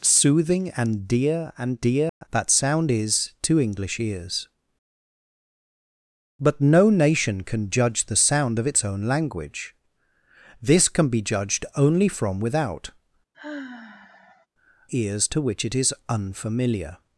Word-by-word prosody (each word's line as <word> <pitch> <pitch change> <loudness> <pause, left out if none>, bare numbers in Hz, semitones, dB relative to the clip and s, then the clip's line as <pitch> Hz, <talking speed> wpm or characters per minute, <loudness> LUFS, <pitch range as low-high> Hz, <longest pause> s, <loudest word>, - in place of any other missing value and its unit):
Soothing 170 +4 +4
and 110 -5 -3
dear 150 +8 -1
and 125 -1 -6
dear 145 +7 -1
that - - -2
sound 150 +2 +3
is 110 -2 0
to 160 -1 +3
English 100 -4 -4
ears. 95 -5 -5 1.9
But 150 +1 +1
no 165 +9 +6
nation 145 - +2
can 105 +1 -6
judge 120 0 +1
the 110 - -7
sound 135 0 +4
of 115 - -3
its 145 -5 +2
own 100 0 -6
language. 130 - -5 0.9
This 165 +6 +5
can 170 -4 +1
be 120 -3 -2
judged 100 -1 -2
only 160 +8 +3
from 100 - -5
without, 135 +8 -4 2.0
ears 105 -5 -1
to 155 - -3
which 125 -3 -3
it 115 - -6
is 130 0 +2 0.2
unfamiliar. 110 0 -5
125 Hz, 120 wpm, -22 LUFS, 105-150 Hz, 2.0 s, no